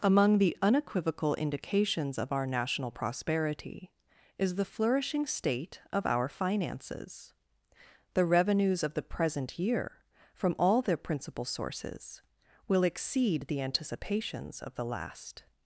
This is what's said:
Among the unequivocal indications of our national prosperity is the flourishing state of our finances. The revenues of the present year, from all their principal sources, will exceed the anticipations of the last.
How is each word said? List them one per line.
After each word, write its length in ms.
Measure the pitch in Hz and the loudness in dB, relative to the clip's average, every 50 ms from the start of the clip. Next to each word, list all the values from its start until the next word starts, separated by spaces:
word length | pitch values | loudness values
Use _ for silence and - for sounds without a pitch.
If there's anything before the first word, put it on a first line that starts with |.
| - | 6
Among 360 | 196 190 202 202 208 214 202 | 8 8 8 8 8 6 6
the 180 | 202 180 - - - | 4 4 2 2 2
unequivocal 720 | 202 240 285 285 - - 190 160 165 156 - 160 151 143 | 4 4 2 0 0 -4 0 0 0 -2 0 0 0 0
indications 800 | - 156 147 139 139 - - - 202 208 202 - 170 151 139 131 | 0 0 -2 -2 -4 -6 0 0 0 2 2 0 -2 -2 -2 -2
of 140 | - 113 135 | -4 -2 -2
our 160 | 139 139 135 | -2 -2 -2
national 420 | 131 131 123 120 120 - - 135 120 | 0 -2 -2 -2 -2 -2 -4 -4 -6
prosperity 1000 | - - - 110 135 - - - 156 160 156 151 151 - - - - - 180 - _ _ _ _ _ _ _ _ _ - | -4 -4 -4 -4 -4 -4 -4 -2 0 0 0 -2 -2 -4 -8 -12 -12 -12 -14 -16 _ _ _ _ _ _ _ _ _ -2
is 160 | 196 185 180 | -2 -2 0
the 100 | 190 196 | -2 -4
flourishing 600 | - - - 220 226 254 277 269 - - 294 294 | -4 -2 0 2 2 2 2 0 -2 -2 -2 -2
state 520 | 277 - - - 151 127 120 160 - - - - - - | -2 -4 -2 -2 -2 -2 -2 -6 -8 -12 -20 -14 -4 -4
of 140 | 196 190 | -2 0
our 200 | - 120 120 123 | 2 2 2 0
finances. 1040 | 139 - - 190 185 208 208 180 127 127 131 - - - - - - - - - - _ _ _ _ _ _ _ _ _ _ - - - _ _ _ _ | -2 -2 -4 -2 0 0 0 0 -2 -4 -8 -8 -10 -8 -8 -10 -12 -14 -18 -20 -20 _ _ _ _ _ _ _ _ _ _ -20 -20 -20 _ _ _ _
The 100 | - 180 | 2 4
revenues 560 | 165 170 175 180 208 208 196 196 190 185 175 | 6 6 4 6 6 4 4 4 2 2 0
of 140 | - 147 - | -2 -2 -2
the 80 | 156 - | -4 -6
present 560 | _ - - 170 160 - 147 131 - - - | _ -2 0 0 0 2 -2 -4 -4 -4 -4
year, 420 | 175 220 247 170 - - - _ _ _ _ _ - _ _ | -2 0 0 -2 -2 -6 -10 _ _ _ _ _ -20 _ _
from 220 | - - 208 - | 0 0 0 2
all 240 | - 175 185 214 247 | 4 4 4 4 4
their 160 | 247 - 175 | 2 2 -2
principal 480 | - - - 160 139 - - - - 123 | -2 0 -4 -4 -2 -4 -8 -8 -8 -6
sources, 800 | - - - 117 - - - - - - - - - - - _ _ _ _ _ _ _ _ _ | -6 -4 -4 -4 -6 -6 -8 -10 -10 -10 -12 -14 -16 -18 -20 _ _ _ _ _ _ _ _ _
will 160 | - 190 185 180 | 2 2 4 4
exceed 600 | 175 - - - - - 262 254 220 165 143 127 | 2 0 -2 -10 -2 0 2 2 2 2 0 0
the 160 | - 147 139 | -2 -2 -2
anticipations 1040 | 135 131 - - 151 - - - - - 202 214 - - - 120 139 151 - - - | -2 -2 -2 -4 -4 -4 -8 -8 -4 -2 -2 -2 -2 -4 -8 -8 -8 -10 -10 -10 -12
of 100 | - - | -10 -6
the 120 | - 120 | -6 -4
last. 580 | 120 120 92 80 - - - - - - - - _ _ _ _ | -4 -4 -6 -6 -10 -12 -14 -16 -16 -16 -16 -20 _ _ _ _